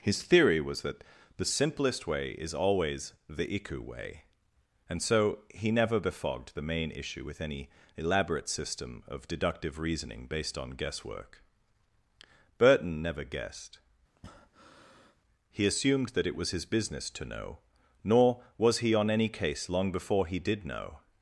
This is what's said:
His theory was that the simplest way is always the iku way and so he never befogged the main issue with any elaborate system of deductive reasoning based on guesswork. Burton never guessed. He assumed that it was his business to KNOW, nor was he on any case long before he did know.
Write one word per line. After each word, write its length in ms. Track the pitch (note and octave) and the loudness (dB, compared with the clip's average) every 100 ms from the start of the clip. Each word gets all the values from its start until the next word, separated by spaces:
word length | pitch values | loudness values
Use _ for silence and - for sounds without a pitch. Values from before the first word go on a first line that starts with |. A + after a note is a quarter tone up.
His 220 | - G2 | 0 -2
theory 360 | - F3 C3 D#2+ | 6 8 8 4
was 220 | C#2 C#2+ | 0 -4
that 220 | C#2+ - - - - - | -6 -8 -18 -20 -20 -6
the 80 | |
simplest 600 | F#2 - D3 D#3 C3+ A2+ - | -2 0 0 2 -2 -2 -4
way 240 | D2 C2 | -2 -4
is 220 | G1+ D#2+ | -8 -8
always 600 | D2+ F#2+ G2 D#2 C#2 - - - | 0 2 4 0 -2 -10 -16 -12
the 240 | D2 - | -6 -4
iku 280 | G2 - C2+ | -4 -6 -10
way 420 | A1+ A#1+ G1+ - _ _ _ _ _ _ _ | -10 -10 -12 -14 _ _ _ _ _ _ _
and 120 | E2+ | -6
so 380 | - A2+ G#2 - - | 2 4 4 0 -12
he 180 | F2 A2 | -4 0
never 300 | A#2 A2+ A2+ | 2 2 2
befogged 520 | F2 - C#2+ B1 B1 | 0 -2 -6 -6 -8
the 80 | - | -8
main 300 | D2+ E2 D#2+ | -4 -2 -4
issue 320 | - C#2 - | -6 -10 -10
with 160 | C2+ D2 | -10 -8
any 300 | D#2+ C#2 C2 - - | -8 -8 -12 -20 -20
elaborate 540 | - D#2+ F#2+ F2+ D#2 - | -6 0 2 2 -2 -4
system 540 | - D2 - B1 A#1 - | -8 -6 -8 -10 -12 -12
of 180 | C#2 | -12
deductive 540 | - E2 F2+ F2 D#2+ D#2 | -8 -2 -2 -2 -8 -4
reasoning 480 | D#2+ D#2+ B1+ A1 B1+ | -4 -4 -6 -12 -8
based 300 | D#2 D2+ - | -6 -6 -8
on 140 | C2 | -10
guesswork. 680 | C2+ D2 - A1 G1+ - - _ _ _ _ _ _ _ _ - _ _ _ | -6 -6 -6 -10 -12 -14 -20 _ _ _ _ _ _ _ _ -20 _ _ _
Burton 440 | A#2+ C#3 F2 D#2 | 8 8 2 -4
never 220 | E2 D2 | -4 -4
guessed. 560 | C2 C#2+ G#1 - - - _ _ _ _ - - _ _ - - - - - _ _ _ _ | -6 -8 -8 -12 -18 -20 _ _ _ _ -20 -20 _ _ -20 -20 -20 -20 -20 _ _ _ _
He 160 | - G2+ | 0 2
assumed 440 | - C#3 C3+ B2+ | 4 2 2 0
that 160 | - E2+ | 0 -2
it 80 | |
was 180 | D2 F2 | -2 -4
his 120 | F2+ | -4
business 460 | - A2 G#2 C#2+ - | 0 -2 0 -6 -10
to 160 | - C2 | -10 -10
KNOW, 320 | A1 G1+ - _ _ _ _ | -8 -10 -14 _ _ _ _
nor 380 | F#2 A#2 B2 A#2 - - | 4 6 6 4 -12 2
was 220 | A2+ A2+ | 4 4
he 160 | A#2 | 4
on 160 | G#2+ G#2+ | 4 4
any 180 | A2 A2 | 2 0
case 400 | - E2+ C#2+ - | 0 -2 -2 -2
long 240 | F2+ F#2+ | 0 0
before 340 | F2 - G2+ F2 | -2 0 0 2
he 140 | F#2 | -2
did 240 | F2 G#2 | -2 -4
know. 360 | E2 A1+ G1+ - _ _ | -4 -10 -10 -14 _ _